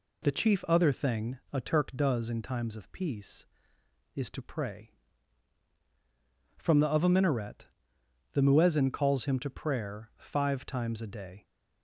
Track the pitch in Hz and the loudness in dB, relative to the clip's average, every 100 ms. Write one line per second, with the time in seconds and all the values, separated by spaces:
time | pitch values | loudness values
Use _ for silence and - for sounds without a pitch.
0 | _ _ 147 - - 208 - 170 165 131 | _ _ -2 0 2 0 2 4 4 2
1 | 135 113 110 127 _ 135 - 160 147 131 | -2 -2 -4 -8 _ -6 0 0 0 -2
2 | 139 120 113 117 - 120 117 107 - - | 0 0 -2 -4 -4 -4 -4 -6 -14 -6
3 | 185 107 - - - _ _ _ _ _ | -6 -6 -10 -14 -16 _ _ _ _ _
4 | _ - 127 - - - 127 98 110 _ | _ -8 -6 -8 -10 -6 -6 -8 -18 _
5 | _ _ _ _ _ _ _ _ _ _ | _ _ _ _ _ _ _ _ _ _
6 | _ _ _ _ _ _ - 151 147 151 | _ _ _ _ _ _ 4 4 4 2
7 | 180 180 190 120 104 - - _ _ _ | 4 4 2 0 -4 -12 -20 _ _ _
8 | _ _ _ 143 135 143 175 151 135 - | _ _ _ 2 6 6 6 4 0 2
9 | 139 139 - 131 135 - 156 131 101 104 | 0 2 0 -2 -2 -6 -4 -2 -4 -10
10 | 110 _ - 147 143 135 - 131 117 110 | -14 _ -6 -2 0 -2 -4 -4 -2 -4
11 | 110 104 92 95 _ _ _ _ | -6 -8 -10 -14 _ _ _ _